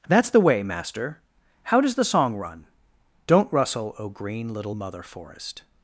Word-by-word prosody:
"That's 235 - +4
the 235 - +8
way, 165 - +4
master! 85 -4 -7 0.4
How 235 - +4
does 275 -1 +2
the 255 0 +1
song 125 - +2
run? 80 -6 -11 0.6
'Don't 180 +2 +5
rustle, 120 -6 -1
O 105 -1 -9
green 105 +3 -9
little 105 -1 -8
mother 95 -4 -10
forest... - - -14
105 Hz, 165 wpm, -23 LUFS, -, 0.6 s, the